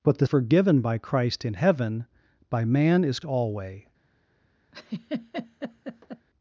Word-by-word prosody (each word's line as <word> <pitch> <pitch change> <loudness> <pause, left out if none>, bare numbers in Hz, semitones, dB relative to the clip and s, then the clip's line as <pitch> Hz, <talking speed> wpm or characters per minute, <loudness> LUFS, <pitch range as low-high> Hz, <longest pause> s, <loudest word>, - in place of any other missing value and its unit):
But 150 -2 +3
the 140 -1 +3
forgiven 145 - +4
by 115 -1 -2
Christ 120 +2 -2
in 115 - -3
heaven 120 - 0 0.4
By 115 -2 -2
man 155 +9 +4
is 130 -4 -3
alway! 105 -8 -5
125 Hz, 105 wpm, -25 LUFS, 115-145 Hz, 0.4 s, forgiven